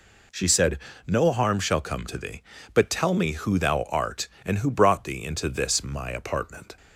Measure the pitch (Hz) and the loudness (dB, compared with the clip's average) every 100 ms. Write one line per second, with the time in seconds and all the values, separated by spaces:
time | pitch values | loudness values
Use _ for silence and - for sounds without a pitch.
0 | - - - - 92 - 82 69 - - | -20 -20 -16 -2 2 4 4 2 -10 -16
1 | - 110 170 123 104 101 - 78 - 64 | -2 2 4 4 2 2 0 0 -2 -8
2 | 58 - 50 - - - - - - - | -6 -10 -10 -12 -20 -20 0 2 2 0
3 | 165 185 80 76 - 95 76 73 - 78 | 0 2 0 -2 0 2 2 0 0 -2
4 | 58 - - - - 101 139 123 98 95 | -2 -6 -12 -8 -4 0 0 4 6 4
5 | - 65 65 76 76 65 65 - - 69 | -2 -8 -6 -4 -4 -2 -2 -2 -4 -8
6 | 64 62 - 73 - - - - - | -8 -10 -4 -6 -6 -14 -18 -20 -20